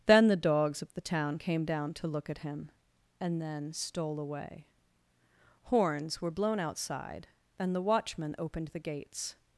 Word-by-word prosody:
Then 220 0 +12
the 205 - +7
dogs 150 -4 +3
of - - -10
the 180 - -7
town 155 -3 -1
came 165 -1 0
down 155 -1 -1
to 170 - -5
look 150 -1 -4
at 150 - -5
him, 145 -2 -8 0.5
and 170 -2 -1
then 155 -1 -6
stole 155 -2 -3
away. 145 +2 -8 1.0
Horns 160 -10 +2
were 170 -1 -1
blown 210 +5 +1
outside, - - -4 0.3
and 185 -1 0
the 180 - +1
watchman 185 -7 +1
opened 160 -1 -5
the 170 - -8
gates. 150 -3 -6
160 Hz, 165 wpm, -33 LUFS, 150-180 Hz, 1.0 s, Then